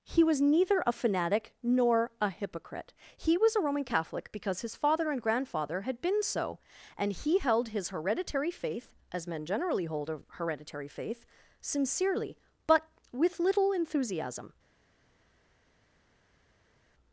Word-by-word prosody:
He 335 Hz, -, +5 dB
was 315 Hz, -4 st, +3 dB
neither 355 Hz, +7 st, +5 dB
a 240 Hz, -, +4 dB
fanatic 210 Hz, -3 st, 0 dB
nor 240 Hz, -1 st, +4 dB
a 210 Hz, -, +2 dB
hypocrite. 195 Hz, -, -9 dB, 0.2 s
He 325 Hz, +1 st, +2 dB
was 445 Hz, +3 st, +5 dB
a 425 Hz, -, +4 dB
Roman 290 Hz, -3 st, 0 dB
Catholic 165 Hz, -11 st, -2 dB
because 190 Hz, -3 st, -4 dB
his 230 Hz, -1 st, -6 dB
father 310 Hz, +1 st, +2 dB
and 270 Hz, -4 st, -2 dB
grandfather 220 Hz, -, -1 dB
had 240 Hz, +4 st, -5 dB
been 400 Hz, +4 st, +1 dB
so; -, -, -2 dB, 0.4 s
and 205 Hz, 0 st, 0 dB
he 305 Hz, -, +2 dB
held 235 Hz, -, +2 dB
his 205 Hz, -5 st, -3 dB
hereditary 275 Hz, -, -1 dB
faith, 245 Hz, -8 st, -7 dB, 0.2 s
as 180 Hz, -1 st, -5 dB
men 160 Hz, -3 st, -5 dB
generally 200 Hz, -, 0 dB
hold 155 Hz, -1 st, -4 dB
a 155 Hz, -2 st, -5 dB
hereditary 150 Hz, -4 st, -6 dB
faith, 230 Hz, +10 st, -8 dB, 0.3 s
sincerely, 285 Hz, +8 st, 0 dB, 0.3 s
but 320 Hz, 0 st, +6 dB, 0.2 s
with 345 Hz, +9 st, +1 dB
little 390 Hz, +2 st, +4 dB
enthusiasm. 255 Hz, -, -2 dB
240 Hz, 135 wpm, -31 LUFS, -, 0.4 s, but